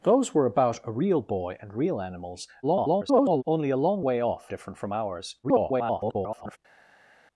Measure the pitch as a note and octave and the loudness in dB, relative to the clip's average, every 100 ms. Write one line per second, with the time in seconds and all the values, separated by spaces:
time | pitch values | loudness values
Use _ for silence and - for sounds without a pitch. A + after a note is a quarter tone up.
0 | F3 B3+ A#3+ D#3 B2+ A#2+ B2 A2+ A#2 A2+ | 4 4 4 2 4 4 2 0 -6 -2
1 | G3 E3 A2 G2 F2+ - G#2+ G#2+ F3 B2+ | 2 2 0 -4 -4 -8 -8 -2 -2 -2
2 | F#2 F2+ F2+ F2+ - - C3+ E3 A2+ F#3+ | -6 -8 -12 -12 -16 -8 -2 0 2 0
3 | G3+ B3+ F#3 D#3 C#3+ D#3+ C#3+ C3 D#3+ G3+ | 4 4 4 2 0 0 0 0 0 0
4 | C#3 A#2+ A#2 E2+ - F#2+ - F#2 G#2+ G#2 | 0 0 0 -4 -8 -12 -10 -10 -6 -4
5 | G#2+ E2+ - - C3 B3+ F#2 B2+ A#2 G2 | -4 -8 -12 -8 2 2 4 0 0 -2
6 | G#2 G#2 F#2 - - - _ _ _ _ | -2 -2 -4 -8 -12 -18 _ _ _ _
7 | _ _ _ | _ _ _